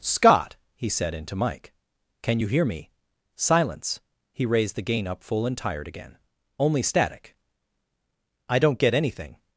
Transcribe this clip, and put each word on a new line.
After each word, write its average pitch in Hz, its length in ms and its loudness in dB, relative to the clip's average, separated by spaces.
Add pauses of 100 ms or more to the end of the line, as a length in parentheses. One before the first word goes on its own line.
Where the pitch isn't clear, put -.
"Scott!" - 520 4 (200)
he 120 140 -6
said 82 240 -4
into 80 220 -10
mike. 95 380 -4 (480)
"Can 117 180 -2
you 110 80 0
hear 139 180 0
me?" 82 280 -6 (440)
Silence. - 640 0 (320)
He 131 140 -2
raised 113 300 0
the 107 80 -6
gain 113 240 -2
up 90 160 -8
full 110 240 -2
and 131 100 -4
tired 76 300 -6
again. - 300 -16 (420)
Only 147 240 2
static. - 520 -2 (1120)
"I 127 120 0
don't 147 180 4
get 117 160 4
anything. 123 440 -4 (180)